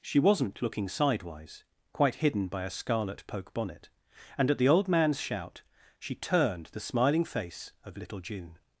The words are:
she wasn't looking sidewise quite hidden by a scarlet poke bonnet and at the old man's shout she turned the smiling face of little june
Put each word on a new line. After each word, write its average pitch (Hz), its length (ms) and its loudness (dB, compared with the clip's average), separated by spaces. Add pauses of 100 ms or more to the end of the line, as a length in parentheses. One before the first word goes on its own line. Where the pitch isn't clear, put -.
she - 180 2
wasn't 151 420 2
looking 107 280 -2
sidewise 87 720 -2 (300)
quite 139 220 2
hidden 110 320 2
by 92 160 -4
a 95 60 -4
scarlet 107 580 -2
poke 98 260 -8
bonnet 98 360 -6 (480)
and 131 120 4
at 135 80 2
the 123 100 4
old 175 200 6
man's 160 320 2
shout - 420 -6 (380)
she - 160 -8
turned 107 520 0
the - 120 -10
smiling 139 440 2
face - 480 -6 (140)
of 95 120 -12
little 98 220 -8
june 87 380 -10 (240)